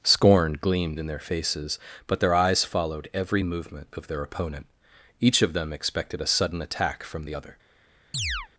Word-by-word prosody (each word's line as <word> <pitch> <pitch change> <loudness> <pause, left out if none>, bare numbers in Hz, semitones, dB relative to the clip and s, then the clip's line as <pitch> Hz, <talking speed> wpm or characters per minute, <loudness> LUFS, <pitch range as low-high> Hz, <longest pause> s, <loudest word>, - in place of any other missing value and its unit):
Scorn 85 -7 +7
gleamed 90 -4 -1
in 80 - -6
their 75 -2 -7
faces, 75 -3 -3 0.3
but - - -1
their 90 - +3
eyes 90 +1 +5
followed 80 -2 -4
every 95 +1 0
movement 85 -3 -7
of - - -11
their 70 - -5
opponent. 75 -1 -7 0.5
Each 125 +1 +6
of - - +4
them 80 -3 -4
expected 75 - -4
a - - -6
sudden 85 -1 +2
attack 75 - -3
from 80 -2 -10
the 75 0 -9
other. - - -10
85 Hz, 170 wpm, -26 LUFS, 75-90 Hz, 0.5 s, Scorn